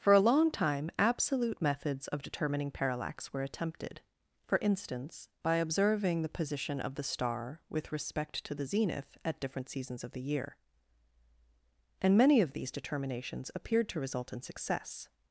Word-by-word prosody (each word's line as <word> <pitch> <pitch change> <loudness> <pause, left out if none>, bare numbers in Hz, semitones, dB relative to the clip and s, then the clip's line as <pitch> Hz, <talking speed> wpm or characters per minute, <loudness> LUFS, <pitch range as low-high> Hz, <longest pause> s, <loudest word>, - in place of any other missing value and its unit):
For 200 - +8
a 200 +2 +9
long 305 +7 +7
time 150 - 0
absolute 240 +1 +3
methods 145 -2 -1
of 145 -1 -4
determining 145 -2 -2
parallax 130 -1 -3
were 135 - -2
attempted; 160 +4 -6 0.5
for - - +4
instance, 175 -9 -2 0.2
by 165 +1 +3
observing 180 +1 +3
the 160 - -3
position 145 -3 -3
of 135 +1 -4
the 145 - -4
star 120 +3 -3
with 155 0 -4
respect 150 0 -3
to 145 - -5
the 140 -1 -3
zenith 150 -3 -1
at 160 - -2
different 135 -1 -5
seasons 125 -3 -6
of 120 - -9
the 130 - -7
year. 140 0 -3 1.4
And 190 +1 +6
many 255 +1 +9
of 145 -6 -2
these 130 -3 -5
determinations 130 -2 -5
appeared 230 -1 +1
to 160 - -3
result 130 -2 -4
in 125 - -8
success. - - -5
145 Hz, 160 wpm, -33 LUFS, 135-190 Hz, 1.4 s, a